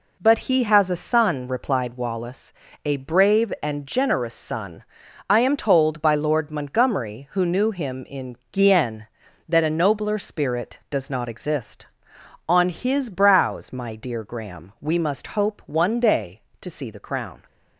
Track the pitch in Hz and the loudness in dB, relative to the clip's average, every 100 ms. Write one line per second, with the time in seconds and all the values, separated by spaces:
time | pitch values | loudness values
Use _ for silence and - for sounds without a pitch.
0 | _ _ 208 220 - 262 220 208 180 175 | _ _ 2 2 0 -2 4 4 4 -2
1 | - 240 214 139 123 127 - 131 127 123 | 0 2 2 -2 -4 -6 -2 -2 -2 -4
2 | 120 117 120 131 - _ - - 147 139 | -6 -4 -8 -10 -14 _ -20 -10 -4 -4
3 | 135 170 202 214 226 - 151 147 139 247 | 0 4 4 4 0 -4 -4 -4 -2 -2
4 | 269 156 117 - - 120 98 85 _ _ | 0 0 -2 -4 -2 -4 -6 -10 _ _
5 | - - - 214 254 285 - 175 156 151 | -20 -20 0 2 2 0 4 4 4 2
6 | 156 151 151 156 147 151 143 214 254 170 | 0 2 2 0 0 -6 -2 0 2 0
7 | 110 110 139 202 180 180 214 185 143 131 | -4 -8 -6 -2 0 2 0 0 -4 -4
8 | - 135 131 120 _ 190 196 185 120 110 | -8 -8 -8 -12 _ 2 6 6 2 -4
9 | 107 _ _ _ - 165 156 160 185 208 | -14 _ _ _ 0 2 2 2 2 2
10 | 208 208 - - 135 123 - - _ 139 | -2 -4 -4 -2 -2 -2 -6 -12 _ -4
11 | - 131 120 113 147 147 - - - _ | -2 -4 -4 -6 -2 -2 -4 -12 -16 _
12 | _ - - - - 180 180 151 247 277 | _ -20 -20 -14 0 2 2 -2 -2 -2
13 | 247 185 202 190 120 95 - 127 120 110 | -2 2 6 6 4 -4 -8 -8 -8 -8
14 | 127 117 104 120 107 90 90 _ 147 170 | -6 -6 -6 -8 -8 -10 -14 _ -2 0
15 | 156 139 - - 208 208 - 151 180 233 | 0 -2 -4 -2 -2 -2 -6 0 0 2
16 | 226 131 92 92 _ _ 180 - 123 104 | 2 2 -2 -14 _ _ -6 -6 -6 -10
17 | - 135 107 65 _ _ _ | -8 -6 -6 -10 _ _ _